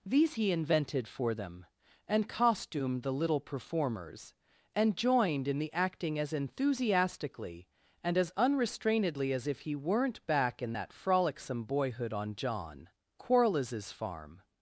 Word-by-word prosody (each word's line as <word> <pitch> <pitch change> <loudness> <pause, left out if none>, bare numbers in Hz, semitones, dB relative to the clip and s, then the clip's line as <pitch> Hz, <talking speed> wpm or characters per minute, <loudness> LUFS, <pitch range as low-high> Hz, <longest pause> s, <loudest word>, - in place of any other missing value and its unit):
These 295 +10 +4
he 215 -4 +1
invented 155 -7 +1
for 120 -3 -2
them, 90 -4 -10 0.4
and 215 0 +2
costumed 150 - +1
the 135 - -2
little 155 +2 +1
performers, 130 - -5 0.4
and 215 -2 +3
joined 200 - +3
in 140 0 0
the 155 0 -3
acting 175 -3 -1
as 150 0 -2
enthusiastically 180 - 0 0.3
and 175 0 0
as 180 -1 +2
unrestrainedly 220 - +2
as 130 0 -3
if 145 -4 -3
he 150 -2 -4
weren't 215 - 0
back 135 -6 +1
in 115 -1 -3
that 115 - -6
frolicsome 155 -10 0
boyhood 125 -3 -2
on 105 0 -4
John 95 - -6 0.3
Quarles's 150 - +2
farm. 80 +1 -9
150 Hz, 135 wpm, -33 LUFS, 125-190 Hz, 0.4 s, These